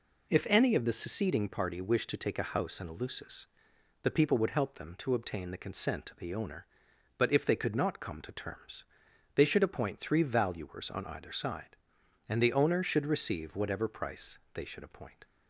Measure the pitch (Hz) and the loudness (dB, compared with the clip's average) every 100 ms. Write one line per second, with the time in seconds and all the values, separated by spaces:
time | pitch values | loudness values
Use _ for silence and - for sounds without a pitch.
0 | _ _ _ 151 - 208 254 180 117 - | _ _ _ 2 6 6 6 4 2 0
1 | 120 - 190 135 104 - 90 87 95 117 | 0 2 2 2 0 0 -2 -2 0 0
2 | - 104 107 - 92 110 85 - 85 85 | 0 -4 -4 -4 -2 -2 -4 -6 -10 -6
3 | 127 - - - - _ _ _ _ _ | -6 -8 -10 -14 -16 _ _ _ _ _
4 | 127 - 151 123 110 139 139 - 80 87 | 0 2 4 4 2 2 -2 -6 -14 -8
5 | - 123 - 101 90 90 101 - - 87 | -2 -2 -2 -6 -6 -6 -6 -2 -2 -2
6 | - - 85 98 95 78 - _ _ _ | -6 -10 -6 -4 -4 -8 -16 _ _ _
7 | _ _ 123 143 - 110 117 104 185 - | _ _ 2 4 4 0 0 0 -2 -4
8 | - 80 - - - - - - - _ | -10 -10 -12 -12 -12 -12 -16 -18 -20 _
9 | _ _ _ - 151 202 190 - 104 104 | _ _ _ 4 6 6 2 0 -4 -4
10 | - 156 151 117 98 82 73 95 - 92 | 0 2 4 2 2 -2 -8 -10 -6 -6
11 | 92 78 - - 135 85 - _ _ _ | -6 -10 -8 -6 -4 -6 -12 _ _ _
12 | _ _ - 113 120 131 151 175 180 151 | _ _ -4 4 4 6 4 2 2 0
13 | 143 151 - 87 80 95 101 98 110 - | 2 0 0 -2 -4 -4 -2 0 -2 -4
14 | 71 76 - - _ - 71 - 73 - | -8 -8 -14 -14 _ -10 -10 -12 -16 -16
15 | 69 _ - _ | -18 _ -20 _